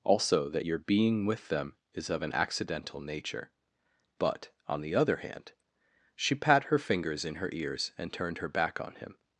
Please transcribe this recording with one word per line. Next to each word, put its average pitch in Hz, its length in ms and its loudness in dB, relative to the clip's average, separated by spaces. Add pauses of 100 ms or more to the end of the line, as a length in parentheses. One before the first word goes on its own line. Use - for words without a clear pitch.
Also 90 460 4
that 78 160 -2
your 82 160 -2
being 104 480 2
with 110 220 -4
them 71 260 -2 (200)
is 80 160 -8
of 82 120 -2
an 76 100 -4
accidental 80 680 -4
nature. 76 500 -8 (680)
But, - 320 0 (180)
on 73 140 -2
the 78 140 -2
other 123 220 4
hand" - 340 -12 (680)
She - 180 0
pat 143 300 6
her 147 120 4
fingers 80 460 0
in 78 120 -4
her 87 160 -4
ears 71 460 -4
and 82 140 -6
turned 85 260 -4
her 82 120 -6
back 82 320 0
on - 140 -8
him. - 200 -12 (240)